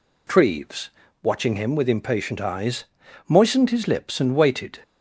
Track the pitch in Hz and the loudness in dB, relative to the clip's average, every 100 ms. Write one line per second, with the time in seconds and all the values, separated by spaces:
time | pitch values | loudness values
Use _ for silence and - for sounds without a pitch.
0 | _ _ - 190 127 76 69 - - _ | _ _ 0 2 2 -2 -10 -14 -14 _
1 | _ _ 110 104 123 101 110 147 123 110 | _ _ -4 -2 -2 -2 -2 -2 0 -2
2 | 120 107 - 101 98 92 110 123 - _ | -2 -4 -4 -6 -6 -4 -6 -6 -12 _
3 | - - - 165 226 262 247 233 196 95 | -20 -20 4 4 6 2 2 0 -2 -4
4 | - - 127 135 151 127 123 - _ _ | -4 -4 0 4 2 2 -10 -16 _ _